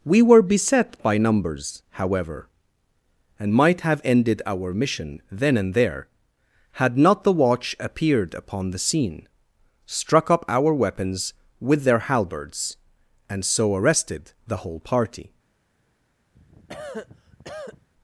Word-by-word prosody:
We 180 +9 +5
were 235 -1 +10
beset 205 +5 +1
by 105 -2 +2
numbers, 85 -8 -2
however, 90 -5 -5 0.9
and 105 0 -3
might 165 +9 +4
have 155 -3 -1
ended 120 -3 +2
our 95 -2 -6
mission 80 - -5
then 130 +7 +1
and 95 -3 -4
there 120 +1 0 0.7
had 130 -1 -1
not 190 +8 +5
the 200 - +4
watch 125 -6 +1
appeared 140 - -1
upon 95 -2 -8
the 95 - -9
scene, 120 - -2 0.6
struck 160 +2 +1
up 170 0 +2
our 140 +6 +2
weapons 95 -9 -3 0.3
with 145 +5 +1
their 125 -3 +4
halberds, 110 - -4 0.5
and 100 -2 -6
so 100 +1 +1
arrested 155 +9 0 0.2
the - - -5
whole 80 0 -11
party. 120 - -4
120 Hz, 120 wpm, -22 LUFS, 95-155 Hz, 0.9 s, were